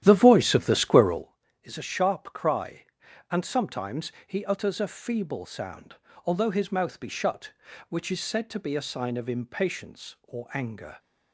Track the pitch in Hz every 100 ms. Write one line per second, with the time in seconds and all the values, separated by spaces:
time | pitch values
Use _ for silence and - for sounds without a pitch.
0 | 196 202 247 208 - 123 - 110 - 139
1 | 98 82 - _ _ _ - - - -
2 | 185 185 - - 165 123 90 65 _ _
3 | - - _ 180 - 262 202 - 98 127
4 | - - - 196 196 - 202 - 208 -
5 | - 233 165 104 90 - 95 80 - -
6 | _ - - 175 226 190 196 190 170 -
7 | - - 185 - - _ - - - 165
8 | - 185 - 220 226 208 147 143 - 131
9 | 123 120 120 123 120 - 185 - 78 -
10 | - - _ 120 117 143 120 104 87 -
11 | _ _ _